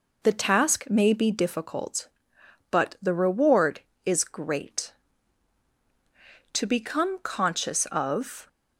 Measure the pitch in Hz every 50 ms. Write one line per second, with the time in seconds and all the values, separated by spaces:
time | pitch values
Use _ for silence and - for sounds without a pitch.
0 | _ _ _ _ _ 220 208 214 - - 196 208 269 311 - - - - 202 220
1 | 208 214 220 220 226 220 208 - 175 175 - 165 - - - - - - - -
2 | - _ _ _ _ _ _ _ - - _ _ _ _ - 175 - - - _
3 | 190 190 175 170 185 185 185 220 285 311 269 202 165 147 143 - _ _ _ _
4 | _ 185 185 160 - - - - 151 160 - 143 - - _ - - - _ _
5 | _ _ _ _ _ _ _ _ _ _ _ _ _ _ _ _ _ _ _ _
6 | _ _ _ _ - - - - _ _ - - 240 202 247 233 226 - - 294
7 | 339 381 381 370 _ - - - 190 175 175 - - - - - - - - 160
8 | 139 135 147 196 262 - - - - _ _ _ _ _ _